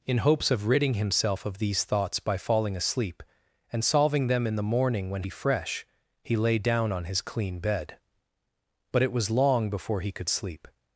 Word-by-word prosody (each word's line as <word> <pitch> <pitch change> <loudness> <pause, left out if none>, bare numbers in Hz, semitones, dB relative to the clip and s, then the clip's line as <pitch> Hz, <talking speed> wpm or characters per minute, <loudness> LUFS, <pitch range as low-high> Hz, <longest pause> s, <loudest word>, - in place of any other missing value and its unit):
In 125 -2 +1
hopes 150 +2 +3
of 105 -5 0
ridding 135 +1 +3
himself 100 -1 +1
of 100 -2 -6
these 100 -3 +1
thoughts 100 -3 -1
by 100 -2 -2
falling 110 -1 0
asleep, 90 +2 -1 0.5
and 115 -1 -1
solving 145 -3 +4
them 125 -1 +1
in 110 - -2
the 105 - -2
morning 115 -3 0
when 95 -1 -5
be 95 +1 -6
fresh, 85 - -2 0.4
he 115 - -1
lay 115 +1 +2
down 115 0 +1
on 90 -2 -4
his 95 +1 0
clean 95 -6 -5
bed. 105 +1 -3 0.9
But 125 - +3
it 130 - +2
was 115 -4 0
long 125 -3 +3
before 100 0 -3
he 100 0 -4
could 90 -2 -4
sleep. 90 -8 -2
110 Hz, 190 wpm, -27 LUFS, 100-120 Hz, 0.9 s, solving